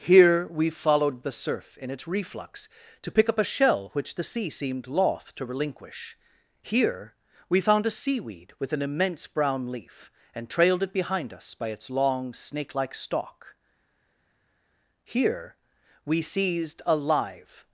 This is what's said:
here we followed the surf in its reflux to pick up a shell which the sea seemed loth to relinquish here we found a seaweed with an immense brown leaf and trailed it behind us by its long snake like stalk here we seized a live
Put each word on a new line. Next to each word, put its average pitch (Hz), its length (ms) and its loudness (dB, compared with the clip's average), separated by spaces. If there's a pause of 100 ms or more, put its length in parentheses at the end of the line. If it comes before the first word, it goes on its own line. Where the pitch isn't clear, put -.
here 175 440 8
we 160 240 -2
followed 147 500 2
the 139 100 -4
surf - 460 -2
in 127 140 -10
its 135 160 -6
reflux 170 600 -6 (360)
to - 80 -8
pick 220 180 4
up - 80 -2
a 214 60 0
shell 135 500 2
which - 220 -4
the 175 80 -4
sea 214 260 0
seemed 131 380 0
loth 135 480 0
to 135 100 -6
relinquish 131 720 -8 (460)
here 110 500 -2 (360)
we 185 120 4
found 208 240 2
a 226 60 2
seaweed 139 680 -2
with 139 160 -4
an 143 80 -2
immense 151 460 -2
brown 135 440 -2
leaf - 380 -14 (240)
and 120 160 -10
trailed 180 320 4
it 190 100 -4
behind 180 440 -4
us - 180 -12
by 117 140 -6
its 107 240 -6
long 131 420 0
snake - 400 -4
like 135 220 -4
stalk - 600 -6 (1500)
here 98 540 -2 (500)
we 160 160 0
seized 170 640 0
a 165 80 4
live 135 800 -2